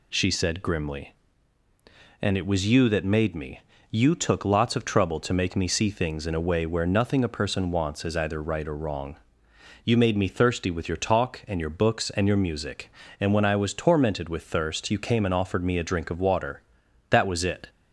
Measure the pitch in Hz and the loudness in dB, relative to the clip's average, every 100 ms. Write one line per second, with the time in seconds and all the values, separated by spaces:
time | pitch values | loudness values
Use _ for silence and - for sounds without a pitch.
0 | _ - 101 - 87 82 - 80 73 69 | _ -2 -2 0 -2 -2 -2 -2 -4 -8
1 | - _ _ _ _ _ _ _ _ - | -12 _ _ _ _ _ _ _ _ -20
2 | - _ 104 98 90 98 101 127 123 101 | -20 _ -2 -2 0 0 4 4 4 2
3 | 95 107 110 87 65 69 _ _ _ 110 | 2 2 2 -2 -12 -14 _ _ _ 2
4 | 131 175 - 92 98 101 120 123 - 110 | 2 2 0 0 2 2 2 -2 0 2
5 | 87 78 - 92 92 98 90 - 110 - | 2 -2 -2 0 0 0 -2 0 0 0
6 | 85 78 82 80 85 85 82 85 85 98 | -4 -2 -2 -2 0 0 0 0 2 2
7 | 120 139 120 - 101 - 90 85 76 73 | 2 0 0 -2 -2 -2 -2 0 -2 -4
8 | 85 80 78 78 76 78 78 73 78 71 | -4 -2 -2 -4 -4 -4 -6 -6 -6 -6
9 | 69 - _ _ _ _ - - - 117 | -8 -14 _ _ _ _ -20 -8 2 4
10 | 117 104 95 - 120 120 95 82 82 82 | 4 2 -2 2 2 2 -6 -6 -6 -6
11 | - 110 123 - - 95 78 80 110 110 | 0 0 0 -8 -8 -6 -6 0 0 0
12 | - - 101 101 92 76 76 - - - | -6 0 2 4 0 -2 -8 -12 -18 -20
13 | - - 101 104 104 101 101 - - 165 | -20 -2 2 2 2 2 -2 2 2 4
14 | 120 92 80 80 - 90 78 - - 104 | 2 0 -6 -8 -4 -2 -2 -6 -4 -4
15 | - 117 98 90 95 95 90 87 82 87 | 0 0 2 0 0 -2 0 -2 -2 -4
16 | 78 85 95 90 71 69 _ _ _ _ | -4 -2 0 0 -4 -12 _ _ _ _
17 | _ 120 98 87 90 76 - _ _ | _ 4 4 0 -2 -4 -12 _ _